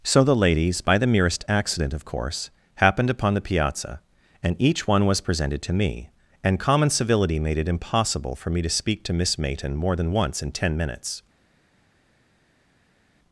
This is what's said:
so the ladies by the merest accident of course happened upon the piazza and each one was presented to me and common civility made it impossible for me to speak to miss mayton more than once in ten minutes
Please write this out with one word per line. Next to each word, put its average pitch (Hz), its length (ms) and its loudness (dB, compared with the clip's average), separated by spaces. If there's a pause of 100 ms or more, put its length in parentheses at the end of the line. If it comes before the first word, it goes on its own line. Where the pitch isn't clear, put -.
so 135 200 4
the 139 120 4
ladies 87 460 2
by 92 160 4
the 120 80 2
merest 98 420 2
accident 87 460 0
of 76 120 -8
course - 440 -6 (260)
happened 110 360 2
upon 107 240 0
the 98 60 0
piazza 73 600 -2 (400)
and 87 160 0
each 127 300 0
one 101 180 4
was 98 160 0
presented 73 400 -2
to - 120 -4
me 73 360 -2 (340)
and 95 160 0
common 147 300 2
civility 107 480 2
made 78 220 0
it 78 100 -2
impossible 85 640 -2
for - 140 -8
me 85 140 0
to 82 60 -4
speak - 340 -4
to 95 100 -6
miss 87 240 0
mayton 69 380 -4
more 87 200 0
than 82 160 -2
once 95 300 -2
in 71 120 -6
ten 82 220 -2
minutes 76 460 -6 (2000)